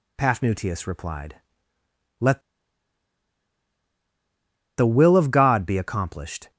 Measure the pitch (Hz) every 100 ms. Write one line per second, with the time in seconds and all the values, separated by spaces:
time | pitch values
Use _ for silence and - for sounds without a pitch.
0 | _ - 135 120 123 104 95 85 - 87
1 | 87 76 76 - _ _ _ _ _ _
2 | _ _ 123 135 _ _ _ _ _ _
3 | _ _ _ _ _ _ _ _ _ _
4 | _ _ _ _ _ _ _ - 120 117
5 | 170 180 147 135 135 113 90 95 90 107
6 | 90 - 73 - -